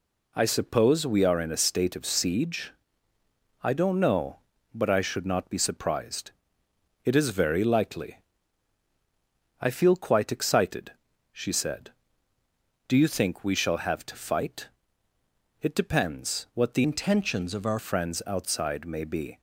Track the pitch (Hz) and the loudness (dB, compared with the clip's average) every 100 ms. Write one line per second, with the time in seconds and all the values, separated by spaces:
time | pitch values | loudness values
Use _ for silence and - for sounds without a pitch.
0 | _ _ _ - 113 - - 120 110 156 | _ _ _ 0 0 0 2 4 6 4
1 | 147 104 92 87 80 78 - 92 90 - | 2 4 4 4 0 -2 -2 0 -2 -2
2 | - - 92 95 165 165 - _ _ _ | -4 -2 0 0 -2 -6 -12 _ _ _
3 | _ _ _ _ _ _ 117 139 190 185 | _ _ _ _ _ _ -4 0 0 2
4 | 175 92 69 - _ _ _ 113 104 98 | 2 2 -2 -12 _ _ _ -4 2 2
5 | 92 101 90 92 - 95 - 90 - 73 | 0 -4 -2 -4 -2 -4 -4 -2 -2 -2
6 | 60 - - _ _ _ _ _ _ _ | -6 -12 -12 _ _ _ _ _ _ _
7 | - 135 143 95 78 82 113 113 101 85 | 0 2 0 0 2 2 2 2 0 -6
8 | 73 - _ _ _ _ _ _ _ _ | -12 -14 _ _ _ _ _ _ _ _
9 | _ _ _ _ _ _ 127 - 180 180 | _ _ _ _ _ _ -4 2 2 2
10 | - 110 101 - - 117 92 - - - | 2 2 2 -4 2 2 2 -4 -14 -20
11 | _ _ _ - - 90 80 62 - _ | _ _ _ -10 -4 -4 -4 -8 -12 _
12 | _ _ _ _ _ _ _ _ - 127 | _ _ _ _ _ _ _ _ 2 4
13 | 156 - 98 - 98 95 - 85 90 80 | 4 2 -2 0 -2 0 0 0 -2 -4
14 | - - - 85 147 - - _ _ _ | -6 -16 -2 -2 -2 -8 -18 _ _ _
15 | _ _ _ _ _ _ 156 - 180 156 | _ _ _ _ _ _ -2 -2 0 0
16 | 90 65 - - - - 120 131 139 143 | 0 -4 -8 -8 -8 -2 0 2 0 0
17 | - 208 196 104 90 104 107 110 - 92 | 0 0 0 -4 -4 -4 -2 -4 -2 -2
18 | 85 85 - 95 - - 78 73 82 78 | -2 -6 -4 -4 -4 -4 -4 -4 -6 -6
19 | 78 82 67 - | -4 -6 -6 -10